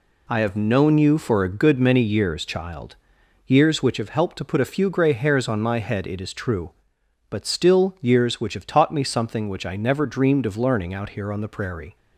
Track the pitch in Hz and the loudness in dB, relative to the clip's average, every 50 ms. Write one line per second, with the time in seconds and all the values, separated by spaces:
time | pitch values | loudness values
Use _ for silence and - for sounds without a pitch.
0 | _ _ _ _ _ - 117 113 110 104 98 107 104 107 117 135 147 151 151 151 | _ _ _ _ _ -4 -2 0 0 0 -2 -2 0 2 4 4 4 4 4 4
1 | 151 147 151 156 - - 117 101 95 92 98 104 156 156 147 127 127 127 127 127 | 4 4 2 2 0 0 2 2 2 0 0 2 2 2 4 4 4 4 4 4
2 | 120 104 104 110 104 90 78 76 - - - 85 80 87 85 71 58 - - _ | 2 2 0 0 0 0 -2 -6 -8 -8 -8 -8 -8 -10 -12 -12 -14 -16 -18 _
3 | _ _ _ _ _ _ _ _ _ - 131 135 151 160 156 - - 123 - - | _ _ _ _ _ _ _ _ _ 4 4 6 6 4 2 2 0 -2 0 -2
4 | 110 - - 147 170 175 - - 143 - - 147 123 - - - 190 196 165 185 | -10 -4 -2 -2 -2 -2 -4 -12 -8 -2 0 0 0 0 0 -2 -2 0 0 2
5 | 170 156 139 107 131 151 143 135 120 - 110 104 107 117 117 117 104 98 117 98 | 2 2 2 2 0 2 2 2 0 -2 -2 -2 0 -2 -2 -2 -2 -4 -4 -4
6 | 87 - 92 92 95 - - - - 131 113 90 82 80 _ _ _ _ _ _ | -4 -6 -8 -8 -10 -10 -12 -8 -4 -2 -2 -2 -4 -10 _ _ _ _ _ _
7 | _ _ _ _ _ _ - 101 - - - - - 180 185 185 185 190 185 _ | _ _ _ _ _ _ -10 -8 -6 -6 -6 2 4 4 4 4 2 0 -2 _
8 | - 120 123 123 123 120 - - 117 104 - 101 - - - 147 156 - 156 151 | 0 2 4 4 2 0 -4 -6 -8 -8 -8 -10 -12 0 2 2 2 2 0 -4
9 | 135 - - 127 117 110 - 113 107 101 95 92 - 90 92 101 107 123 139 147 | -4 -2 -2 -2 -4 -2 -4 -6 -6 -4 -6 -8 -8 -8 -6 -2 0 0 0 0
10 | 147 127 - 127 135 135 139 143 117 110 95 110 123 131 131 104 90 87 95 98 | -2 -4 0 0 2 2 2 2 0 -2 -4 -2 -2 0 0 -2 -2 -6 -6 -8
11 | 101 98 - 107 101 104 101 104 107 104 - - 101 92 90 80 76 95 _ _ | -8 -10 -8 -8 -8 -6 -6 -6 -8 -8 -8 -8 -8 -8 -8 -10 -14 -16 _ _
12 | _ _ _ | _ _ _